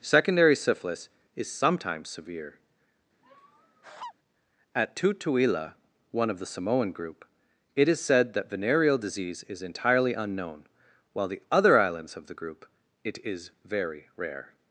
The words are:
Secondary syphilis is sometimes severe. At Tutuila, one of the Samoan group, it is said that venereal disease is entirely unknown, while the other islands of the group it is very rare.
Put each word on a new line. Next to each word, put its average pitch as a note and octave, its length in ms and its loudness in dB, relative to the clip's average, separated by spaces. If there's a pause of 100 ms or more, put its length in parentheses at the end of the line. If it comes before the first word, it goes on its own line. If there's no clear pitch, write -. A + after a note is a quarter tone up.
Secondary E3 520 6
syphilis - 540 -4 (260)
is A2+ 120 -6
sometimes A#2 600 -2
severe. D#2+ 460 -12 (2250)
At A2+ 180 -2
Tutuila, B2+ 800 0 (400)
one A2+ 180 0
of F2+ 80 -6
the F#2 80 -8
Samoan G#2 460 -2
group, E2 320 -12 (500)
it C#3+ 140 4
is D#3+ 120 0
said B2 340 2
that G2+ 140 -2
venereal C3+ 480 2
disease F#2+ 520 -6
is F#2 120 -10
entirely B2 540 0
unknown, F#2+ 520 -6 (460)
while G2 140 -4
the F#2 140 -8 (100)
other F3+ 260 6
islands E2+ 380 2
of D2+ 120 -14
the - 140 -14
group D#2+ 280 -12 (360)
it G#2 220 -6
is F2+ 240 -8 (160)
very F2+ 520 -6
rare. D2 400 -10 (140)